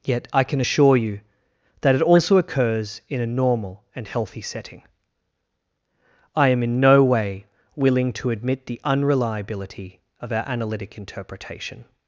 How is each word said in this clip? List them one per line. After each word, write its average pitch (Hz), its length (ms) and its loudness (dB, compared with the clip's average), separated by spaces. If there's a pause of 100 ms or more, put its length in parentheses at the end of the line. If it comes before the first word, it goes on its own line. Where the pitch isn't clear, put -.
Yet 120 300 -4
I 135 100 4
can 135 180 -2
assure 135 380 4
you 107 240 -2 (600)
that 135 140 4
it 139 80 2
also 175 360 4
occurs 113 720 -2
in 127 120 -4
a 117 60 -2
normal 117 560 -2 (120)
and 113 120 -10
healthy 110 340 -6
setting. - 420 -14 (1500)
I 143 140 4
am 123 140 2
in 120 180 0
no 135 220 8
way 107 440 0 (280)
willing 127 380 0
to - 180 -4
admit 123 360 -4
the 120 180 -10
unreliability 110 1160 -2 (200)
of 117 120 -8
our 113 160 -4
analytic 110 480 -6
interpretation. - 880 -14 (240)